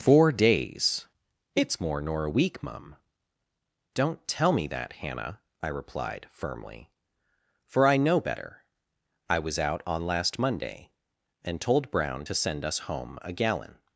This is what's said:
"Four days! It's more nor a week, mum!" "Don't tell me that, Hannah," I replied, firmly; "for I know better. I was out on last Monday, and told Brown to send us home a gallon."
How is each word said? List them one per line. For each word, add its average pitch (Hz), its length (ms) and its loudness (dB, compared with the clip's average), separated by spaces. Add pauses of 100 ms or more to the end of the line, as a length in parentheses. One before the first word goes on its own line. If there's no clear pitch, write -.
"Four 151 300 8
days! 104 720 2 (500)
It's - 240 0
more 76 220 -2
nor 78 240 -2
a 76 60 -2
week, 143 320 0
mum!" 92 320 -12 (960)
"Don't 156 340 -2
tell 170 240 2
me 101 140 2
that, 67 280 -8
Hannah," 67 440 -8 (240)
I 82 60 -4
replied, 69 640 -6
firmly; 57 580 -10 (800)
"for 135 180 4
I 139 120 6
know 156 220 4
better. 50 440 -6 (640)
I 85 80 4
was 78 220 -2
out 78 260 0
on 85 220 -2
last 87 320 -2
Monday, 98 500 -4 (560)
and 85 160 -4
told 131 300 0
Brown 73 340 -2
to 92 140 -8
send 73 280 -2
us 76 180 -4
home 65 420 -8
a 92 100 -10
gallon." 90 440 -2 (180)